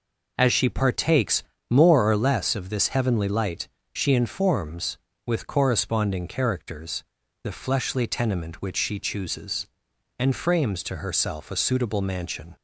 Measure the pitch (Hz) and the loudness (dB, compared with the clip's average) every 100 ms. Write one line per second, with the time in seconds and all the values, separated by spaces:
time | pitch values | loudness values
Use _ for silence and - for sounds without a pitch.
0 | _ _ _ - 127 - 127 - 131 - | _ _ _ 2 2 4 0 2 0 0
1 | - 156 - - - _ _ 123 175 143 | 2 2 2 -4 -6 _ _ 6 8 8
2 | 107 107 127 120 - 107 92 104 - 131 | 6 4 2 0 -2 -4 -4 -2 0 0
3 | 127 117 101 104 104 85 - _ _ - | 2 2 2 0 0 -4 -10 _ _ -4
4 | - 127 120 - 190 120 76 85 - - | 2 2 2 0 0 2 -2 -6 -8 -10
5 | _ _ - 113 - 143 135 117 - 113 | _ _ -4 -4 0 2 2 2 0 0
6 | 107 92 90 - 127 92 - 78 82 - | 0 -2 -4 -2 -2 -2 -6 -12 -8 -10
7 | _ _ _ _ 104 - - 131 - 131 | _ _ _ _ -8 -6 -2 -2 0 -2
8 | 117 - 117 92 80 - 98 - - 104 | -2 0 0 0 -4 -6 -6 -4 -4 -4
9 | - 104 92 - 95 - - _ _ _ | -4 -4 -6 -8 -8 -8 -8 _ _ _
10 | _ - 131 127 - 175 123 92 - 80 | _ -2 0 0 0 0 0 -2 -6 -6
11 | 92 - 98 78 - 95 - 127 117 104 | -4 -2 -4 -6 -6 -4 0 0 0 0
12 | 98 92 87 - 80 80 | -2 -2 -6 -8 -12 -16